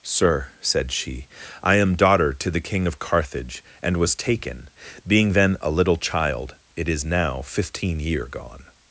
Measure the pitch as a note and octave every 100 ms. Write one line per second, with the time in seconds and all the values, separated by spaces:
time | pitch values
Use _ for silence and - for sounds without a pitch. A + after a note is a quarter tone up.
0 | - - F2+ D2 C2+ - - D2 B1+ -
1 | - B1+ - - - - F2+ G2+ G2 F2
2 | F#2+ G2 D2 C#2 - E2+ - G2 F2+ -
3 | - E2+ E2 C#2 B1 - _ - - F2
4 | E2+ - - A#2 B1+ A#1+ - _ - -
5 | - G#2+ G#2+ G2 G2 F#2+ D2+ D#2+ F#2 E2
6 | - E2+ D#2 B1 C2 - _ - E2 D#2
7 | D#2+ F2 D#2+ C2 C2+ - F2+ - F#2+ D#2+
8 | D#2+ D2+ A#1 - A#1+ - - _ _